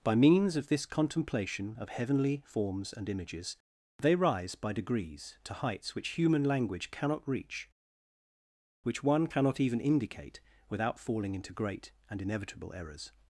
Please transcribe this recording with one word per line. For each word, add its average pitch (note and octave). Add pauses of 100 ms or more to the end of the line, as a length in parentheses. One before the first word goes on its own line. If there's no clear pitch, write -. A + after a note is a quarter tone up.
By A2
means E3+
of C#3+
this D3
contemplation A2+
of G#2+
heavenly C#3
forms G2
and G2+
images F2+ (400)
they E3
rise A#2
by G#2+
degrees G2+
to -
heights G#2
which -
human D#3+
language B2+
cannot D3
reach, - (1120)
which A#2+
one D3+
cannot C#3
even A#2+
indicate B2+ (280)
without G#2+
falling G#2
into F#2
great G2+ (160)
and G2+
inevitable G2
errors. D#2 (260)